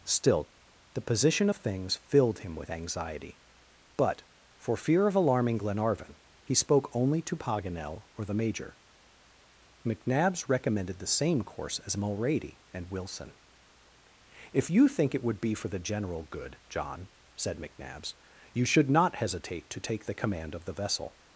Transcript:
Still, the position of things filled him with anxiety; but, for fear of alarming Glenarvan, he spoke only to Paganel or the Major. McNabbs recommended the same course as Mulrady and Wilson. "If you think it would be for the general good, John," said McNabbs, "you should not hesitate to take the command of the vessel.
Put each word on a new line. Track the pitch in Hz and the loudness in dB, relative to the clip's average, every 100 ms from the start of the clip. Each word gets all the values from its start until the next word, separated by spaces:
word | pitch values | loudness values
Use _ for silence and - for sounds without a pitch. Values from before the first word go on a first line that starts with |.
Still, | - - 139 87 71 - - - - | 0 2 4 4 0 -14 -20 -20 -10
the | - | -8
position | - 110 151 - 202 | 0 4 4 4 2
of | 208 | 2
things | 110 95 92 - | -2 -4 -4 -6
filled | - 143 123 101 | 4 4 6 0
him | 95 | -8
with | 80 80 | -8 -8
anxiety; | 82 82 82 82 76 - - - - - - - - | -6 -6 -6 -6 -8 -12 -16 -20 -20 -20 -20 -10 0
but, | 117 - - - - - | 0 0 -10 -20 -20 -10
for | - 113 | -4 -2
fear | - 170 202 | 2 4 4
of | |
alarming | 190 160 127 120 113 | 4 4 4 2 0
Glenarvan, | 104 101 113 101 - - - - | -2 0 0 0 -6 -18 -20 -20
he | - | 0
spoke | 131 - 143 131 | 0 6 4 4
only | 120 131 160 | 0 2 2
to | - | -2
Paganel | 165 - 107 92 85 76 80 - | -6 -2 -2 -2 -6 -8 -10 -14
or | - 104 | -10 -2
the | |
Major. | 104 113 - - - - _ - - _ - - - - - 117 | 0 0 -2 -10 -14 -20 _ -20 -20 _ -20 -20 -20 -20 -8 -4
McNabbs | 107 - 131 185 180 - | -4 0 2 2 0 0
recommended | 127 135 104 92 90 | 0 2 0 -2 -6
the | - | -2
same | - 156 147 | 0 2 0
course | 101 - 73 - | -2 -8 -8 -8
as | - 101 | -4 -4
Mulrady | 104 101 123 147 - - - | -2 -2 0 0 -4 -14 -14
and | 92 87 | -12 -6
Wilson. | 95 92 - - - - - - _ - - - - - - - | -6 -8 -12 -14 -18 -20 -20 -20 _ -20 -20 -20 -20 -20 -20 -2
"If | 143 - | -2 2
you | 180 277 | 6 6
think | - 139 | 4 0
it | 135 | 2
would | 117 107 | -2 0
be | 117 | -2
for | 107 101 | -2 -4
the | 92 | -6
general | 87 104 98 82 | -4 -4 -2 -6
good, | 78 - 65 - - | -8 -10 -10 -14 -8
John," | - 101 87 95 - - | -6 -6 -8 -14 -18 -20
said | - - 82 | -6 -6 -4
McNabbs, | - - 135 127 - - - - - | -10 -12 -14 -10 -12 -14 -20 -20 -6
"you | 117 123 | -2 4
should | 156 135 | 4 6
not | 147 175 - | 4 4 0
hesitate | 110 90 - 87 - | -4 -4 -6 -8 -8
to | - | -10
take | - 110 | -6 -6
the | - | -4
command | 98 110 87 80 | -2 -2 -2 -6
of | 85 90 | -8 -10
the | |
vessel. | 85 101 - - - - | -6 -4 -4 -8 -14 -20